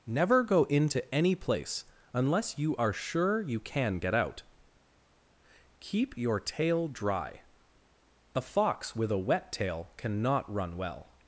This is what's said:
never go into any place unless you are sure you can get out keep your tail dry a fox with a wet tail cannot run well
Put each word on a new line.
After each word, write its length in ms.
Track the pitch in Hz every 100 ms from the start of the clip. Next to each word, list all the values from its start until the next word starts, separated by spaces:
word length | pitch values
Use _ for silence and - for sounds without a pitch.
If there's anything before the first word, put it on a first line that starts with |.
never 380 | - 120 185 254
go 200 | 233 185
into 480 | 143 143 151 - -
any 220 | 139 175
place 500 | 185 - 110 69 - - - _
unless 440 | 123 131 180 226 -
you 180 | 156 123
are 160 | 113
sure 480 | 98 - 165 185 220
you 180 | 180 113
can 400 | - 143 120 90
get 160 | 92
out 280 | 113 78 - - - - _ _ _ _ _ _ _ _ - - _
keep 380 | - 202 262 -
your 220 | 120 104
tail 480 | - - 160 165 165
dry 540 | 127 101 95 71 - - - _ _ _ _ _ _ _
a 60 | 131
fox 540 | - - 208 - -
with 160 | 110 110
a 60 | 98
wet 340 | 95 180 -
tail 400 | - 95 82 85 -
cannot 540 | 113 104 120 139 -
run 260 | 101 90 85
well 380 | 90 57 - -